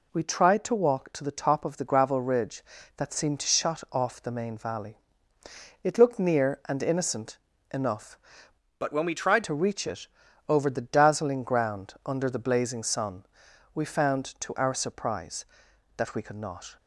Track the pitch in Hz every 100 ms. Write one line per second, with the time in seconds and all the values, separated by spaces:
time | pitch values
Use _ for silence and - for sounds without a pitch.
0 | _ 175 - - 180 214 - 226 165 135
1 | - - 143 - - 151 156 - 131 135
2 | 135 135 123 127 107 - _ - - -
3 | 143 - 151 143 - - 165 160 - 135
4 | 123 - 120 120 117 110 117 113 104 107
5 | _ _ _ _ - - - _ 190 -
6 | 240 240 180 156 135 139 - 139 120 170
7 | 170 113 110 - _ _ _ 135 131 107
8 | - - _ - - _ _ _ - 147
9 | 170 160 185 220 208 147 196 196 - 87
10 | - _ _ _ - 151 139 127 120 147
11 | 151 147 147 135 120 123 113 101 95 -
12 | - 135 131 120 127 123 123 120 - -
13 | 104 92 _ _ - - _ - 151 -
14 | 143 135 135 - - - 131 127 123 -
15 | 123 101 87 - - _ _ _ _ -
16 | 117 - - 107 104 87 - -